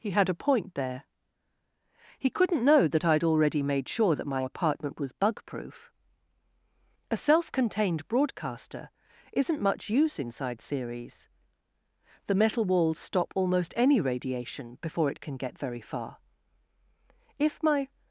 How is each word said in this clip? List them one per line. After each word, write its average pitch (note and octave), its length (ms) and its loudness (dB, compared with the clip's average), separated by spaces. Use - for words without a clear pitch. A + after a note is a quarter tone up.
He G#3 100 -4
had F#3 180 2
a F3 120 -4
point B3+ 320 0
there. B2+ 300 -4
He - 140 0
couldn't D#4+ 340 2
know C4+ 220 6
that D3+ 180 0
I'd D#3 180 4
already D#3 380 2
made C#3 260 0
sure G3 280 2
that C#3 180 -4
my C3 80 0
apartment C#3+ 580 -2
was C#3 140 -4
bug G#3+ 320 0
proof. - 460 -12
A A3 60 0
self E4 340 2
contained G#3 560 -2
broadcaster E3 840 -4
isn't C#4 300 0
much G3 300 -2
use D4 260 2
inside B2 420 -6
Ceres; A#2+ 680 -6
the G3 80 0
metal G#3+ 320 2
walls E3+ 320 2
stop - 380 -2
almost F3+ 420 0
any C4 240 4
radiation B2+ 800 -4
before D#3 300 0
it - 100 -10
can C#3 160 -8
get B2+ 180 -6
very A#2+ 260 -6
far. B2 360 -8
If D4 240 -2
my D4 280 2